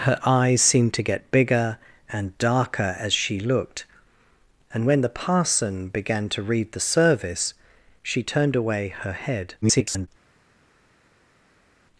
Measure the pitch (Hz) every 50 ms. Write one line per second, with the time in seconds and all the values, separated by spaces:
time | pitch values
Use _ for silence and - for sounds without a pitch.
0 | - 135 123 - - 123 131 127 123 127 127 120 - - - 127 120 113 - -
1 | 104 - 98 - _ _ - 135 127 120 127 117 117 113 110 - - - - _
2 | _ - - 107 101 95 - _ - 117 123 131 120 - - - 107 95 90 -
3 | 110 104 - - - - 110 98 101 120 131 113 - - _ - - _ _ -
4 | _ _ _ _ _ _ _ _ _ _ _ _ _ _ - 113 113 131 147 139
5 | 123 120 - - - - 180 180 170 - - - 120 104 95 95 92 92 - 107
6 | 101 - 113 107 104 101 - - 98 104 117 113 107 - - 95 - - - 165
7 | 165 170 147 107 - 87 87 - - - - _ _ _ _ _ _ - _ _
8 | - - - 131 110 - - 151 147 143 127 123 113 110 107 101 101 95 - -
9 | - 98 90 - - - 131 104 90 92 - _ 107 110 - 135 104 - - 98
10 | 95 - _ _ _ _ _ _ _ _ _ _ _ _ _ _ _ _ _ _
11 | _ _ _ _ _ _ _ _ _ _ _ _ _ _ _ _ _ _ _